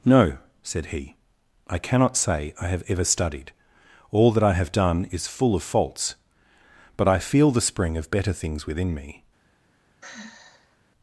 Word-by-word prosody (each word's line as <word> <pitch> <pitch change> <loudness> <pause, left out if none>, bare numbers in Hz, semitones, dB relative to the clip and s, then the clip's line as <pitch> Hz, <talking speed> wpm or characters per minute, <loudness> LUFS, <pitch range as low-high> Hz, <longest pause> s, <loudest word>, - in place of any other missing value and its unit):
"No," 125 - +6 0.2
said - - -6
he, 70 0 -10 0.5
"I - - -4
cannot 130 0 +2
say 75 -9 0
I - - -6
have 90 -1 -4
ever 90 -3 -1
studied: 80 -9 0 0.6
all 115 +3 +6
that 110 0 +2
I 100 -2 +5
have 90 0 -2
done 90 -3 +1
is 90 -2 -4
full 125 -5 0
of 80 - -4
faults; - - -1 0.8
but 100 - +1
I 95 -1 +5
feel 145 +11 +4
the 120 - +2
spring 85 -8 -1
of 80 0 -8
better 100 -1 -1
things 80 -4 -7
within 85 +2 -4
me. 75 +1 -14
90 Hz, 160 wpm, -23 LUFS, 80-110 Hz, 0.8 s, No